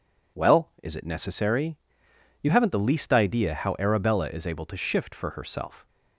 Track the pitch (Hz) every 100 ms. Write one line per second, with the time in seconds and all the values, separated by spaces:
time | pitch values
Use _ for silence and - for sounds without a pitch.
0 | _ _ _ 82 82 160 160 _ - 78
1 | 82 80 - - 104 120 160 151 _ _
2 | _ _ _ _ 147 214 226 104 104 151
3 | - 123 101 117 90 76 101 - 101 107
4 | 101 104 78 82 85 80 80 95 - 190
5 | - - - - - - 82 - _ _
6 | _